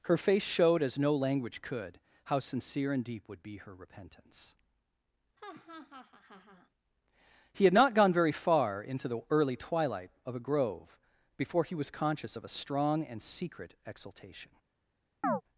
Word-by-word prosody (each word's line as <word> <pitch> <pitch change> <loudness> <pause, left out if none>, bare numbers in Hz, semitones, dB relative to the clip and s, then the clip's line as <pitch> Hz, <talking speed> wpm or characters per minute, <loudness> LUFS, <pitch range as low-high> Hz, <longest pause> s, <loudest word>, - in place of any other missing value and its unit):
Her 170 - +3
face 200 +3 +2
showed 170 -2 +4
as 135 -2 -1
no 145 +1 +2
language 135 -6 -2
could - - -9 0.3
how 140 - 0
sincere 140 +2 -3
and 130 -3 -1
deep 115 -3 -11
would 100 -6 -16
be 105 -1 -13
her 100 0 -18
repentance. 90 -1 -17 3.0
He 200 - 0
had 185 -1 +8
not 255 +2 +7
gone 205 -4 +7
very 170 -3 +3
far 145 - +1
into 130 +4 -7
the 115 -2 -5
early 150 -4 +3
twilight 135 - -3 0.2
of 125 - -8
a 125 - -7
grove 140 +4 -3 0.4
before 165 +4 0
he 180 - -10
was 145 -4 -4
conscious 150 -8 -4
of 115 - -11
a - - -12
strong 150 +2 -1
and 115 -5 -13
secret 180 -4 -4
exultation. - - -16
140 Hz, 145 wpm, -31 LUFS, 120-165 Hz, 3.0 s, had